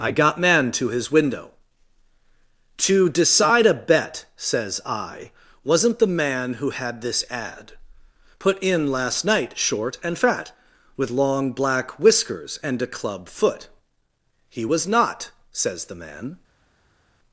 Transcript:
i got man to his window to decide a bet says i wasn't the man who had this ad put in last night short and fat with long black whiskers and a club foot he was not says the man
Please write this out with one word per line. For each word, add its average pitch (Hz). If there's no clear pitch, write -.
i 113
got 151
man 165
to 131
his 113
window 135
to 190
decide 208
a 185
bet -
says 107
i 95
wasn't 202
the 226
man 135
who 135
had 120
this 117
ad 113
put 196
in 160
last 127
night 180
short 120
and 170
fat 175
with 131
long 135
black 131
whiskers 120
and 127
a 123
club 95
foot -
he 113
was 160
not 202
says 90
the -
man 85